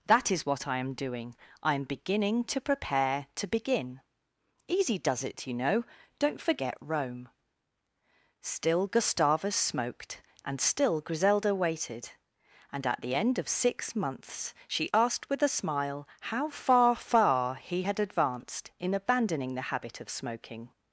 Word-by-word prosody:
That 240 -3 +6
is 180 -5 0
what 140 0 -2
I 130 -1 0
am 130 +1 -3
doing. 120 -2 -6 0.3
I 155 -1 +3
am 140 - -3
beginning 200 - 0
to 270 +3 -2
prepare 140 - 0
to 205 - -3
begin. 220 - -1 0.7
Easy 355 - +2
does 130 -7 0
it, 130 - -7
you 125 - -4
know. 155 - +1 0.3
Don't 290 0 0
forget 325 -4 -1
Rome." 125 -5 -4 1.1
Still 170 +5 +1
Gustavus 200 -4 +3
smoked, 120 0 -1 0.2
and 135 0 -5
still 245 - +3
Griselda 200 +6 +3
waited, 160 -10 -2 0.6
and 140 -2 -4
at 125 - 0
the 125 +1 -4
end 240 - +2
of - - -3
six 245 -1 +1
months 140 -11 -5
she 155 - 0
asked 235 +3 +3
with 275 +1 0
a 290 - +3
smile 140 -1 -2 0.2
how 280 +7 -1
far 250 -4 +5
far 130 - +3
he 180 +6 -4
had 200 +2 -2
advanced 135 -11 -1
in 180 +2 -2
abandoning 195 - +1
the 130 - -4
habit - - -5
of - - -13
smoking. 115 0 -8
165 Hz, 150 wpm, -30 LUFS, -, 1.1 s, That